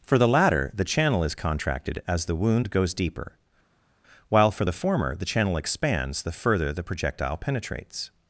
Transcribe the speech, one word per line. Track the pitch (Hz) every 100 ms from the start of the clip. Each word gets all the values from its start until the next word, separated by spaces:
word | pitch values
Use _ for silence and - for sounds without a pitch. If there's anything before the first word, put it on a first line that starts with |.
For | - 127
the | 120
latter | 139 185 78 67
the | 101
channel | 95 - 156 104
is | 78
contracted | - 85 78 - 65 - - -
as | 87
the | -
wound | 82 110 113 110
goes | 95 92
deeper, | - 87 - - _ _ _ _ _ _ _ _ - _
while | 110 107
for | -
the | 90
former | - 190 180 71
the | 76
channel | 95 113 98 82
expands | - - 151 90 67 67
the | 85
further | - 120 101 71
the | 80
projectile | 82 85 69 - 67 80
penetrates. | - 131 - - - - - _